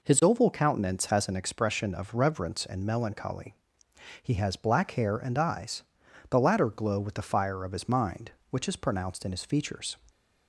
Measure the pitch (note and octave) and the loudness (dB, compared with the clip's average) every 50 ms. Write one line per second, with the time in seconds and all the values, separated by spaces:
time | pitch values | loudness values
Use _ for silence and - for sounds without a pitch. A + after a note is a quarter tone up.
0 | _ - D3 - E3 F#3 A#3 A#3 B3 F#3 - - D3 D3+ C3 A2+ G2+ F#2 F#2 F#2 | _ 4 6 6 8 6 6 6 4 4 4 4 2 4 4 2 0 0 0 -2
1 | - - G#2+ G#2 - - F#2+ F#2 - - - - A2+ G#2+ - - A2+ G2+ F2+ G2+ | 0 2 2 2 2 2 -4 -4 -4 -6 -2 0 0 0 2 0 -2 -2 -2 -4
2 | G2 - - A#2 C3 D#3 D#3 - F2+ E2 - - - - - F#2+ F#2+ G#2+ A2 A#2+ | -6 -4 0 2 2 2 2 0 -6 -4 -4 -8 -8 -8 -6 -4 -2 -2 0 0
3 | A#2+ G#2 - - - F#2+ F#2 F#2+ - - - _ _ _ _ _ _ _ _ - | -2 -2 -4 -6 -8 -8 -8 -8 -10 -14 -18 _ _ _ _ _ _ _ _ -20
4 | - - - - _ - A#2+ F2+ G#2 G2 F2+ - - A2 A2+ D#3 F#3+ - - C3+ | -20 -20 -20 -12 _ -2 0 0 0 0 -2 -2 0 2 2 2 2 0 -2 0
5 | A#2 G2+ G#2 A#2 - B2 A#2+ C#3+ D#3+ E3+ A2+ - - - - - _ _ _ _ | 0 0 0 -2 -2 -2 0 0 0 0 -2 -6 -8 -10 -12 -12 _ _ _ _
6 | _ _ - - - - - B2+ B2 D#3+ G#3+ G#3+ D#3 A2 - - A2 G#2 G2+ G2+ | _ _ -20 -20 -6 0 2 4 4 4 4 4 2 0 0 -2 -2 0 0 0
7 | G2+ G#2 - - - - - G#2 G2 G2 F#2+ F#2+ F#2 F#2 G2 - - - B2 C3 | -2 -4 -6 -8 -6 0 0 0 0 0 -4 -4 -6 -6 -6 -6 -2 0 0 0
8 | A#2 F#2 - - A#2 - - _ _ _ - C3 - - F#3 - - C#3 G#2+ F#2 | 0 -2 -4 -10 -14 -16 -18 _ _ _ -6 -4 -4 -4 -6 -2 -2 -2 -2 -2
9 | F#2 F#2+ - - - G2 F#2 F#2 - - - D3 - - - - - - - _ | -4 -4 -8 -6 -6 -6 -6 -6 -4 -2 -2 -2 -2 -4 -10 -10 -10 -12 -12 _
10 | _ - _ _ _ _ _ _ _ | _ -20 _ _ _ _ _ _ _